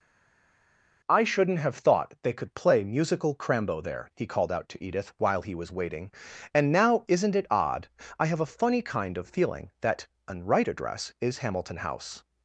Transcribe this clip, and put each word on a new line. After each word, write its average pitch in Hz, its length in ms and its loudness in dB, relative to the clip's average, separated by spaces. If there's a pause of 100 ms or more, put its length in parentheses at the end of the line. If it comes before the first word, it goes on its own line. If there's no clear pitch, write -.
(1080)
'I 202 140 6
shouldn't 190 340 2
have 143 160 0
thought 98 480 4
they 123 100 0
could - 220 -10
play 127 300 4
musical 151 500 0
crambo 104 480 -2
there, 67 340 -8
'he 123 120 -6
called 90 240 0
out 85 160 -4
to - 160 -14
Edith 95 340 -6
while 98 240 0
he 101 100 -8
was 87 200 -8
waiting. 87 400 -6 (400)
'And 147 180 4
now 220 360 4
isn't 185 280 2
it 196 140 -2
odd? 78 380 0 (320)
I 160 80 2
have 160 120 0
a 156 60 2
funny 240 380 0
kind 95 340 -4
of 90 100 -6
feeling 110 440 -2 (100)
that - 240 0 (220)
an 90 180 -10
right 160 220 2
address 60 520 -6
is 123 200 -2
Hamilton 90 380 -4
House.' - 460 -8 (220)